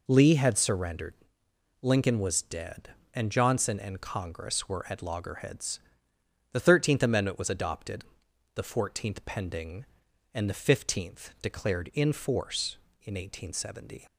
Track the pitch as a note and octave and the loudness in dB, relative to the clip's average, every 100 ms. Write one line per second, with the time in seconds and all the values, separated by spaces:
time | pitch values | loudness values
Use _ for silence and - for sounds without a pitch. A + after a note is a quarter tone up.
0 | - C3 C#3+ D#3 C3 G2+ - F#2+ F2 D#2+ | 6 8 8 8 4 2 0 0 -2 -6
1 | D#2+ - _ _ _ _ _ _ B2+ C3 | -10 -12 _ _ _ _ _ _ 2 4
2 | C3 A#2 F#2+ - - E2 E2+ - - - | 4 2 0 -2 -4 -10 -8 -12 -18 -20
3 | _ - A2 B2 B2 B2+ - G2+ G#2 F#2 | _ -4 -2 4 4 4 0 -4 -6 -10
4 | - G#2+ F2 - G#2+ - - F#2 - F#2+ | -8 -8 -8 -10 -6 -6 -4 -8 -6 -8
5 | F2+ E2+ F2 E2 F#2+ - - - _ _ | -6 -6 -8 -10 -12 -10 -10 -10 _ _
6 | _ _ _ _ _ B2 F3 F3 - C#3 | _ _ _ _ _ 4 6 8 6 2
7 | B2 G#2+ G2 F#2+ - F#2+ F2 D2 - G2 | 4 2 2 -2 -4 -2 -4 -4 -8 -12
8 | - _ _ _ _ - - A#2+ G2+ - | -14 _ _ _ _ -10 -4 -4 -4 -4
9 | A2 G2+ - - F#2 E2 D#2+ F2+ C#3 _ | -6 -6 -8 -8 -6 -8 -8 -12 -16 _
10 | _ _ _ B2 G#2 - - C#3 - - | _ _ _ -4 -2 0 2 2 2 -6
11 | F2 - - - - - A2 F2+ - D3 | -8 -14 -20 -8 -8 -4 -2 -2 -2 0
12 | D3 C#3+ - A2+ - - - - _ _ | 0 0 -2 -2 -2 -6 -6 -8 _ _
13 | - F#2+ G2 - A#2+ - G#2+ G#2+ A2 G2 | -10 -8 -8 -12 -8 -8 -8 -10 -14 -16
14 | - | -16